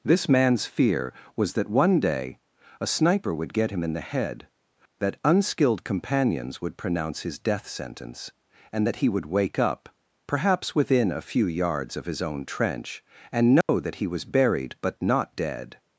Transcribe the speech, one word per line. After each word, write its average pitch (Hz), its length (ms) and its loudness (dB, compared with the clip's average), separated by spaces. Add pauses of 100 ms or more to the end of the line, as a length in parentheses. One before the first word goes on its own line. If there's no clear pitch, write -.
This 156 240 2
man's 131 380 4
fear 76 480 0 (220)
was 98 180 0
that 104 160 -2
one 156 300 4
day 67 400 -2 (400)
a 104 60 -4
sniper 160 480 2
would 78 180 -4
get 110 180 0
him 90 140 -2
in 80 80 -2
the 80 80 -4
head; 80 480 -6 (520)
that 98 260 -2
unskilled 151 580 2
companions 92 800 -2
would 85 160 -6
pronounce 82 460 -4
his 80 140 -6
death 104 300 -2
sentence, - 640 -12 (400)
and 107 160 2
that - 160 -2
he 127 60 4
would 95 160 -2
wake 95 340 0
up, 104 300 -2 (360)
perhaps 175 480 0
within 123 380 2
a 73 80 -4
few 117 260 0
yards 82 520 -2
of 69 80 -8
his 80 160 -4
own 73 240 -4
trench, 71 580 -4 (260)
and 120 240 4
know 143 240 4
that 78 180 -4
he 101 120 -4
was 85 160 -4
buried 110 560 0
but 92 220 -4
not 117 340 0
dead. 65 420 -6 (200)